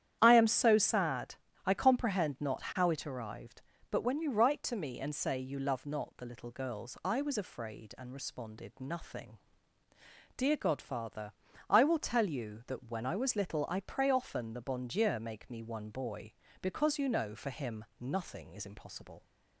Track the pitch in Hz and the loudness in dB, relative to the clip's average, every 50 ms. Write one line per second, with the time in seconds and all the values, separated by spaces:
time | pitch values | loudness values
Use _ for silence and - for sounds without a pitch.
0 | _ _ _ _ - 233 240 233 226 220 - - - 233 214 220 - - - 208 | _ _ _ _ 8 10 10 10 8 6 2 4 6 6 6 6 4 4 2 2
1 | 175 156 135 123 120 - - - _ _ _ _ _ 185 196 - - 262 254 247 | 2 2 0 -2 -4 -8 -12 -18 _ _ _ _ _ 0 0 6 6 6 6 6
2 | - 214 185 196 165 147 135 _ 147 143 127 - - - - 190 180 175 160 - | 2 0 2 2 0 0 0 _ 0 0 0 -2 -4 -6 0 2 2 2 2 0
3 | - 151 131 127 117 104 117 113 120 110 - - - - _ _ - _ - 220 | -4 -6 -6 -6 -6 -6 -8 -8 -10 -14 -16 -20 -20 -20 _ _ -8 _ -2 0
4 | - 233 269 302 330 302 240 208 226 269 294 - - - 254 214 165 131 120 - | 2 2 0 0 -2 0 4 4 4 4 4 0 -4 -6 -4 -2 -4 -4 -4 -4
5 | 131 147 151 - - 170 135 131 131 131 139 143 135 139 135 131 - 147 147 143 | -4 -4 -4 -2 -2 -2 -2 -2 -4 -4 -4 -2 0 0 0 -2 -2 -6 -4 -4
6 | - - _ - 127 120 123 - - 120 117 - 131 131 113 104 107 - - - | -4 -6 _ -12 -10 -10 -10 -10 -12 -12 -6 -6 -6 -4 -4 -6 -8 -10 -12 -6
7 | - 180 214 262 285 294 254 214 180 - - - 117 110 110 113 113 107 - - | -4 -2 -2 0 -2 -2 -2 -4 -4 -6 -8 -8 -8 -8 -8 -10 -12 -14 -12 -12
8 | 127 123 127 139 - - - - 117 110 107 110 110 104 _ - 131 139 170 165 | -10 -10 -8 -8 -10 -8 -8 -8 -8 -8 -10 -10 -12 -14 _ -10 -8 -6 -6 -8
9 | - - - 117 - 104 113 - _ _ _ _ _ _ _ _ _ _ _ _ | -8 -10 -10 -10 -10 -12 -18 -20 _ _ _ _ _ _ _ _ _ _ _ _
10 | - - - - - _ - - 254 277 302 294 - 185 147 - - - 139 117 | -20 -20 -20 -20 -20 _ -6 -2 2 2 2 2 2 0 0 0 -2 -6 -4 -4
11 | 117 110 - 107 107 104 _ _ _ _ - - - _ 190 220 277 294 330 311 | -4 -4 -6 -8 -10 -10 _ _ _ _ -20 -20 0 _ 8 8 8 8 4 0
12 | - - - 247 214 180 147 127 110 107 104 110 - - 131 - - 113 120 113 | 0 0 2 2 2 2 0 -2 -4 -4 -8 -10 -6 -6 -8 -8 -6 -4 -4 -2
13 | 117 127 156 202 254 262 - 202 196 - - 151 147 - 175 196 - - - - | -2 -2 0 0 -2 -2 0 -2 -2 0 0 -2 -2 0 -2 -4 -4 -4 -2 0
14 | 269 277 262 254 - - - 127 117 113 113 123 113 135 131 127 127 120 123 190 | 2 4 2 2 0 -2 -6 -4 -4 -4 -6 -6 -4 -4 -4 -2 -4 -4 0 2
15 | 226 202 131 110 113 117 113 107 - - 120 113 110 110 113 107 107 107 107 127 | 2 2 2 0 -4 -6 -8 -8 -10 -10 -10 -8 -6 -6 -6 -6 -6 -6 -6 -4
16 | 131 117 101 98 98 101 _ _ _ - - - - 185 - - 294 302 - - | -4 -4 -4 -6 -10 -14 _ _ _ -20 -18 -6 -6 -6 0 2 0 2 2 0
17 | 277 269 226 143 113 104 107 - - 139 131 - 151 120 113 107 107 _ _ _ | 0 0 0 0 0 -2 -6 -6 -8 -8 -6 -4 -4 -4 -4 -6 -10 _ _ _
18 | 120 127 156 196 196 - - 92 73 67 85 104 - 98 104 - - 104 - - | -4 -2 -2 -2 -4 -4 -10 -12 -12 -10 -12 -12 -10 -10 -12 -14 -14 -14 -14 -14
19 | 92 - 82 85 _ _ _ _ _ _ _ _ | -14 -14 -16 -16 _ _ _ _ _ _ _ _